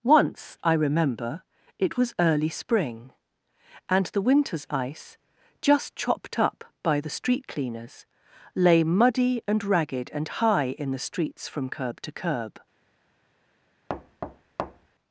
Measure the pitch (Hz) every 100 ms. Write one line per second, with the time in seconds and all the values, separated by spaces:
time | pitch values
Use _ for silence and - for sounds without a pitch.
0 | 233 294 156 - - - 165 160 147 156
1 | 156 117 120 156 _ _ _ _ 190 -
2 | 247 - 170 151 156 - - 226 139 113
3 | 127 _ _ _ _ _ _ - - 190
4 | 185 202 202 285 277 156 - 139 127 151
5 | - - _ _ _ _ - 285 - -
6 | - - - - 196 _ - _ 170 147
7 | 151 - - 247 - - 127 113 117 -
8 | - _ _ - - - 180 170 160 180
9 | 247 240 247 247 - 214 202 185 151 131
10 | 127 147 156 - 226 185 131 131 139 131
11 | - - 151 - - - 131 - 127 -
12 | - - 180 131 110 - _ _ _ _
13 | _ _ _ _ _ _ _ _ _ -
14 | _ _ - - _ - - _ _ _
15 | _